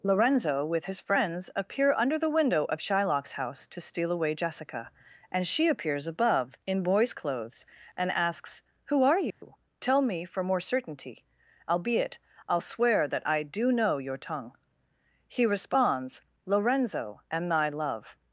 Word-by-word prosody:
Lorenzo 195 - +3
with 165 +1 -2
his 190 0 -2
friends 180 -2 0
appear 275 +8 +2
under 265 +7 +2
the 315 0 0
window 295 - +3
of 155 - -3
Shylock's 195 -9 +1
house 135 0 -4
to - - -6
steal 170 0 -1
away 160 -3 0
Jessica, 155 -6 -5 0.4
and 185 0 0
she 320 - +4
appears 155 - -1
above 165 - +1
in 190 -1 -1
boy's 205 +7 +4
clothes, 125 -6 -6 0.3
and 180 0 0
asks: 170 0 -2 0.2
"Who 285 -3 +2
are 295 +8 +6
you? - - -6 0.2
Tell 265 +2 +4
me 185 -11 -1
for 180 +1 -4
more 185 -1 0
certainty, 155 - -4 0.4
Albeit, 175 +8 0 0.3
I'll 175 -1 +1
swear 230 -10 +3
that - - -3
I 155 0 +2
do 220 - 0
know 225 -9 +2
your 135 -1 -6
tongue." - - -8 0.7
He 245 - +1
responds: 205 - +1 0.2
"Lorenzo 205 - 0
and 165 +2 -3
thy 155 -2 +3
love." 145 -7 -5
180 Hz, 155 wpm, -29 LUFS, 155-235 Hz, 0.7 s, are